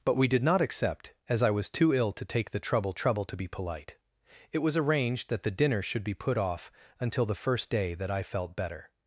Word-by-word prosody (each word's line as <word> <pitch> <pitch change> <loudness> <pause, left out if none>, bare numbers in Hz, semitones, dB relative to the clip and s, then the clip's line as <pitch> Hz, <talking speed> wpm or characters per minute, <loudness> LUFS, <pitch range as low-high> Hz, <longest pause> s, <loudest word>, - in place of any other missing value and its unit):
But - - +2
we 130 0 +6
did 130 0 +3
not 175 +5 +5
accept, 165 - +1 0.2
as 120 0 +3
I 120 - +6
was 105 -1 0
too 165 -1 +4
ill 120 -5 +2
to - - -8
take 115 -4 -2
the 105 - -3
trouble 100 -3 0
trouble 105 -3 0
to - - -8
be 95 0 -6
polite. 85 -5 -8 0.6
It 160 - 0
was 155 0 +1
arranged 140 -6 +1
that 115 -6 -2
the 110 - -1
dinner 115 0 +2
should 105 +2 -3
be 105 - -3
put 125 +5 -2
off 90 -4 -3 0.3
until 120 0 +1
the 105 - -1
first 125 +4 0
day 95 -7 0
that 95 +2 -6
I 100 -1 -1
felt 90 -2 -6
better. - - -7
110 Hz, 240 wpm, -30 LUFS, 95-130 Hz, 0.6 s, we